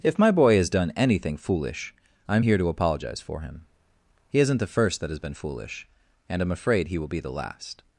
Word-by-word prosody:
If 160 - +2
my 220 +1 +7
boy 120 - +7
has 90 -3 +2
done 90 -4 0
anything 100 - +1
foolish 75 -5 -4 0.4
I'm 110 +3 +3
here 110 -3 +4
to 90 -2 0
apologize 80 -3 -2
for - - -9
him. 80 +1 -13 0.7
He 140 - +1
isn't 140 -2 +4
the 105 -4 -3
first 95 -2 +1
that 85 - -6
has 80 - -6
been 70 -2 -10
foolish, 70 - -10 0.4
and 90 +1 -4
I'm 90 0 -1
afraid 95 -2 0
he 90 0 -4
will 75 -2 -6
be 85 - -5
the - - -9
last. - - -10
90 Hz, 220 wpm, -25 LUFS, 80-115 Hz, 0.7 s, my